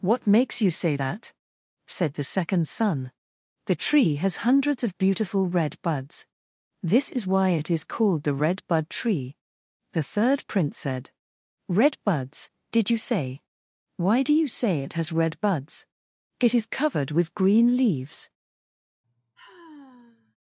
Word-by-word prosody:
"What 220 +6 0
makes 230 +4 +4
you 195 -4 +4
say 160 -3 0
that?" 140 - -5 0.5
said 160 -5 -1
the 145 - -4
second 170 +1 0
son. 150 - 0 0.5
"The - - +1
tree 270 - +3
has 190 +8 -1
hundreds 275 0 +3
of 190 -6 -4
beautiful 195 0 +1
red 170 -5 -1
buds. 145 -3 -3 0.6
This 225 - +3
is 240 -7 -3
why 190 0 +2
it 160 -3 0
is 165 -2 +2
called 195 -10 0
the 145 - 0
Red 155 +7 -1
Bud 160 -2 0
Tree." 145 - -2 0.6
The 160 - -1
third 240 - 0
prince 175 -8 -1
said: 130 -2 -3 0.6
"Red 235 - +3
buds, 145 -8 -2 0.2
did 230 -1 +2
you 230 - +3
say? 155 - -1 0.6
Why 205 +9 +2
do 295 +2 +2
you 315 -1 +3
say 190 - +1
it 135 - -8
has 165 0 -1
red 165 -1 0
buds? 170 -9 -2 0.6
It 240 -1 +4
is 230 -2 +3
covered 225 - -2
with 170 +1 0
green 225 +5 +4
leaves." 155 - -1
185 Hz, 145 wpm, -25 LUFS, 155-230 Hz, 0.6 s, makes